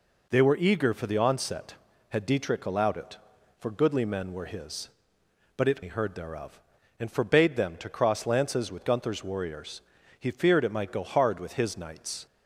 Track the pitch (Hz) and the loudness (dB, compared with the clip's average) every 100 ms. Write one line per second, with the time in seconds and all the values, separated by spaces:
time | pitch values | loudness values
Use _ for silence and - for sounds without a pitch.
0 | _ _ _ 127 135 151 180 196 131 107 | _ _ _ 6 6 6 2 4 2 0
1 | 107 107 120 131 - 82 - - _ _ | -2 2 2 2 -4 -6 -10 -20 _ _
2 | _ 110 101 135 - 117 107 95 107 87 | _ -6 0 -2 0 -2 0 0 0 0
3 | - - _ _ _ _ 120 104 151 143 | -10 -18 _ _ _ _ -10 2 2 2
4 | 110 98 95 92 82 98 78 - - _ | -2 -2 -4 -8 -8 -10 -10 -12 -12 _
5 | _ _ _ _ _ - 131 139 92 113 | _ _ _ _ _ -2 0 0 -6 -4
6 | 107 87 80 76 69 - _ _ _ _ | -4 -6 -10 -10 -12 -16 _ _ _ _
7 | 117 - 110 151 165 123 92 82 - - | -4 -2 4 6 6 2 -2 -2 -12 2
8 | 117 107 117 120 143 131 101 90 - 120 | 2 2 2 0 2 -2 -4 -6 -2 0
9 | 120 101 95 98 87 76 - - _ _ | -2 -6 -6 -4 -4 -8 -12 -16 _ _
10 | _ _ 131 - 175 170 117 107 98 107 | _ _ -6 2 4 4 2 -2 -4 -4
11 | 90 143 123 90 90 - 117 - 80 78 | 0 2 4 0 -6 -2 -2 -4 -12 -12
12 | - - - _ | -12 -12 -14 _